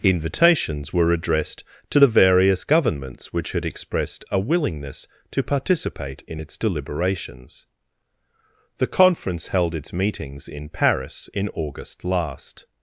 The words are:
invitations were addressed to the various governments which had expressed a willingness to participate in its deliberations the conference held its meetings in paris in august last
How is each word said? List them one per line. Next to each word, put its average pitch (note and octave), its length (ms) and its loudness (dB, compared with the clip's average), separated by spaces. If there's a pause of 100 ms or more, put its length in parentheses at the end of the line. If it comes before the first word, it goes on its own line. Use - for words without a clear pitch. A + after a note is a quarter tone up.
invitations E2+ 880 2
were E2+ 200 4
addressed E2+ 520 0 (280)
to D3 80 4
the C#3 100 10
various F#2+ 560 6
governments D#2 720 -2
which E2 200 -2
had E2 120 -2
expressed - 680 -4
a G2+ 80 2
willingness G2 720 -2 (220)
to C#3 120 0
participate C3 840 -2
in D#2+ 140 -6
its D#2 160 -8
deliberations D2+ 1080 -4 (1120)
the B2 100 0
conference F3 600 2
held F2 240 0
its D#2 200 -6
meetings E2 560 -4
in D2 200 -8
paris E2 640 -2
in G2 180 -2
august C#2+ 540 -8
last E2+ 600 -4 (160)